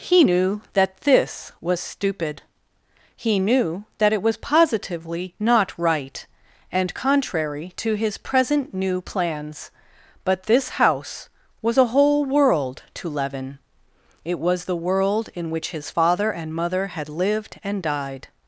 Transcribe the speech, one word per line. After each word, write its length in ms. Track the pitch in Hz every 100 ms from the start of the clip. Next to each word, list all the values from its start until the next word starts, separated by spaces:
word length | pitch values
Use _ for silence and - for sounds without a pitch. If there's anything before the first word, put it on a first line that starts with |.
He 220 | - 359
knew 400 | 247 180 185 208 -
that 260 | - 190 _
this 500 | - 247 135 - - _
was 220 | 170 175
stupid, 640 | - - 196 196 156 151 _ _ _ _ _ _ _
he 240 | _ 226 202
knew 480 | 190 262 180 175 208 _
that 160 | 208
it 80 | 214
was 160 | 214 220
positively 960 | - 311 330 208 - 170 165 170 180 _
not 340 | 214 240 190 -
right, 480 | 170 156 135 - - _ _ _ _
and 220 | 185 185
contrary 800 | - 262 285 269 165 151 147 180 -
to 180 | 226
his 240 | 208 220 -
present 560 | - 262 254 294 262
new 260 | 185 190 185
plans, 680 | - 202 175 151 151 151 - _ _ _ _ _
but 200 | - 185
this 260 | - 247 -
house 640 | - 208 139 147 - - _ _ _
was 160 | 220 233
a 80 | 240
whole 400 | 254 285 294 277
world 560 | 285 277 160 131 135 -
to 160 | - 170
Levin. 480 | 147 139 135 131 139 _ _ _ _ _ _
It 160 | 165 170
was 260 | 170 180
the 120 | 180 175
world 540 | 175 190 196 214 220
in 160 | - 165
which 220 | 160 160
his 200 | 160 -
father 440 | - 165 180 214
and 200 | 170 160
mother 360 | 160 170 185 190
had 200 | 170 151
lived 520 | 156 190 214 208 -
and 180 | 202 202
died. 460 | 160 147 139 135 - _